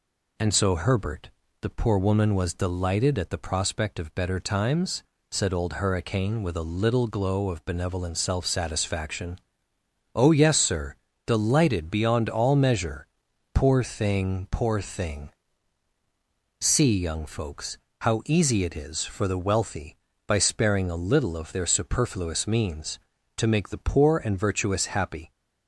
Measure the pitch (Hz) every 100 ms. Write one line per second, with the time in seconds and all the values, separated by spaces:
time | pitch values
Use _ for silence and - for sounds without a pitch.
0 | _ _ _ _ 107 - 101 85 117 123
1 | 87 - - _ _ _ 101 - 120 101
2 | 98 107 107 98 90 - 95 90 92 98
3 | 139 127 85 95 - 95 95 - 107 -
4 | 80 - 90 92 - 101 110 160 185 -
5 | _ _ _ - 98 90 87 - 98 90
6 | - 98 98 113 92 85 82 87 110 127
7 | 120 104 95 98 98 85 - 87 90 92
8 | 87 85 - 90 - - 82 82 - 82
9 | 78 - 87 90 _ _ _ _ _ _
10 | _ - 139 147 156 147 - 82 71 -
11 | _ _ - 113 107 139 165 98 78 104
12 | 110 117 110 110 123 143 131 113 87 69
13 | - _ _ _ _ - 135 131 117 -
14 | 104 98 95 95 95 - 117 107 - -
15 | 85 76 73 _ _ _ _ _ _ _
16 | _ _ _ _ _ _ - - 143 98
17 | 87 78 76 - 76 - - - _ _
18 | 117 113 - 160 147 107 87 78 73 82
19 | - - 98 92 90 110 110 - 76 _
20 | _ _ - 104 - - 107 101 90 85
21 | 90 143 110 82 80 95 87 - 90 -
22 | 120 - 85 78 - 113 104 80 - -
23 | _ _ _ - 113 107 - 104 - 139
24 | 147 160 113 95 104 - 104 95 - 104
25 | 90 78 80 _ _ _